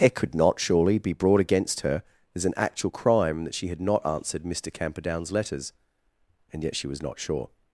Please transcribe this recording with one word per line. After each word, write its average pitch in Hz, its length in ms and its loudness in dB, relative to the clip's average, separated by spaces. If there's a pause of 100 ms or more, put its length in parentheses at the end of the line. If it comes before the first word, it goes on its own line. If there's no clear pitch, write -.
It 127 140 6
could - 180 -2
not, 80 260 4
surely, 92 380 4
be 95 160 -2
brought 95 260 6
against 95 420 0
her 71 200 -2 (340)
as 87 80 -6
an 92 140 0
actual 104 320 -2
crime 85 560 2
that 76 100 -8
she - 140 -8
had 87 140 -8
not 101 240 0
answered 78 400 -4
Mister 85 240 -6
Camperdown's 82 600 -6
letters? 95 440 -6 (800)
And 78 100 -8
yet 80 100 -4
she - 140 -8
was 71 140 -8
not - 180 -8
sure. 73 300 -6 (240)